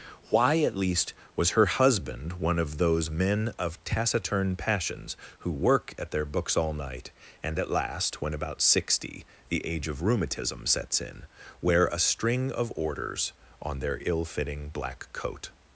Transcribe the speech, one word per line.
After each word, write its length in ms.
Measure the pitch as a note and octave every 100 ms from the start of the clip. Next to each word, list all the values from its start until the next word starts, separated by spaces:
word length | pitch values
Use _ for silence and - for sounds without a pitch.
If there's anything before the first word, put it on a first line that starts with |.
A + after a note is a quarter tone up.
| - - -
Why, 300 | A2+ B2+ E3
at 180 | C#3+ G2
least, 360 | F#2+ F2 - - -
was 160 | - E2+
her 140 | -
husband 680 | G2+ - C3 G#2+ C#2 A#1+ D2+
one 240 | F2+ D#2+ E2+
of 200 | D#2 D2
those 320 | E2+ E2 D#2
men 440 | D#2 F#2+ G#2 A2 -
of 240 | F2+ -
taciturn 720 | - A2 A#2 A#2+ - G2+ F#2+
passions 640 | F#2 - G2+ - G#1 A1 - - -
who 120 | F2+
work 420 | D2 G2 C3+ - -
at 140 | F2
their 140 | D#2
books 300 | D2+ F2 -
all 180 | F2 D#2+
night, 380 | D2+ C2+ C2 - - - -
and 160 | - E2
at 100 | -
last, 520 | E2+ B1 E2 - -
when 120 | D2+
about 280 | D2+ D#2 C2+
sixty, 640 | - F2 - - - G1+ - - -
the 160 | E2+
age 220 | - E2 D2+
of 140 | C#2+
rheumatism 640 | F2+ A#2+ D2 - A#1 -
sets 360 | A1+ - - -
in, 240 | G1+ G1+ - - - -
wear 260 | - E2+ F2
a 120 | F2
string 520 | - - A2+ B2+ C3
of 200 | - A#2+
orders 580 | - D#2+ C#2+ A1 G1+ - - - -
on 180 | D2+ C2+
their 200 | C#2+ C2+
ill 180 | - E2
fitting 440 | E2 - C#2+ D2 D2
black 380 | D2 C2 - -
coat? 380 | - A1 G1+ - - _